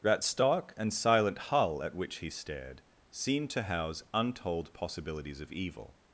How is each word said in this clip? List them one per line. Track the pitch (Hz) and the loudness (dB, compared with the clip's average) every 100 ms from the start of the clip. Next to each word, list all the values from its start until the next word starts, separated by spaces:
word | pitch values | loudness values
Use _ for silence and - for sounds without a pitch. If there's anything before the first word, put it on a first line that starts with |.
That | 107 107 | 4 2
stark | - - 135 175 - - | 2 2 4 4 -2 -4
and | 110 | -2
silent | - 117 113 104 95 | 2 6 8 6 2
hull | - 143 98 73 | 2 4 4 0
at | 80 | -4
which | 87 90 - | -4 -6 -6
he | 82 | -8
stared | - - 71 65 64 _ _ _ | -8 -8 -8 -10 -14 _ _ _
seemed | - - 143 147 | -8 -2 -2 -2
to | 131 | -4
house | 95 85 80 80 - | -2 -2 -2 -6 -4
untold | 110 120 123 92 85 78 | 0 0 -2 -2 -2 -4
possibilities | - 87 - 80 78 73 69 | -8 -6 -6 -6 -6 -8 -10
of | 76 | -8
evil. | 85 90 73 53 - _ | -6 -6 -8 -16 -20 _